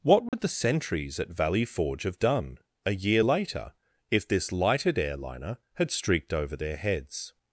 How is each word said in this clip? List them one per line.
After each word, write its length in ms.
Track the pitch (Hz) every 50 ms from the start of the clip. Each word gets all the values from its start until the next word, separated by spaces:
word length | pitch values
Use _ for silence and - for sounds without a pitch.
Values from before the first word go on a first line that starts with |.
| -
What 220 | 208 202 214 240
would 160 | 233 - 220
the 140 | - 190 -
sentries 640 | - - 117 139 160 - - - 80 71 69 69 -
at 100 | 78 -
Valley 340 | 85 82 78 80 90 107 117
Forge 400 | - - - 82 71 67 - -
have 140 | 95 87
done, 400 | _ - 117 139 127 73 65 65 - _ _ _ _ _
a 80 | 95 104
year 260 | 92 95 101 107 110
later, 540 | 110 120 143 190 202 - - 71 52 53 _ _ _ _ _ _ _ _
if 160 | 110 107 -
this 280 | - 104 92 - - 95
lighted 440 | 90 90 101 127 143 - 185 156
airliner 600 | 113 78 71 71 69 67 65 64 62 67 90 120 _ _ _ _
had 180 | - - -
streaked 420 | - - - - 92 80 - _ 85
over 220 | 78 73 69 73
their 220 | 69 76 76 78
heads? 560 | 76 - 104 95 76 65 - - - - - _ _ _ _